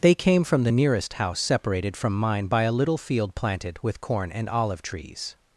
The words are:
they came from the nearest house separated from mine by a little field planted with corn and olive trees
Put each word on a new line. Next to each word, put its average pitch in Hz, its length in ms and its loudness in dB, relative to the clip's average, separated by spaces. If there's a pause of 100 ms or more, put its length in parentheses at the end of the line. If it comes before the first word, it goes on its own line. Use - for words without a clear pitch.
they 175 140 8
came 180 280 4
from 139 200 2
the 117 80 4
nearest 120 440 2
house 90 280 -4
separated 101 560 0
from 101 200 0
mine 104 300 0
by 113 160 2
a 113 80 2
little 143 260 0
field 110 380 -2
planted 95 460 -4
with - 180 -4
corn 95 300 -4
and 110 180 -6
olive 110 320 -2
trees - 540 -12 (220)